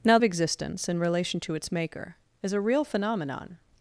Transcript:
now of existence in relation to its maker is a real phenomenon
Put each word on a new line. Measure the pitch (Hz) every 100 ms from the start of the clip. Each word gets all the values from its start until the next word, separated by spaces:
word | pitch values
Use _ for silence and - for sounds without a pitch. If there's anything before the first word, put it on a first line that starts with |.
now | 226 226
of |
existence | 233 170 165 - - 185 -
in | 175
relation | 170 175 180 175
to | -
its | 160 -
maker | 175 165 - - - _ _
is | 196
a | 202
real | 208 269 285
phenomenon | 208 208 220 143 131 - 170 _ _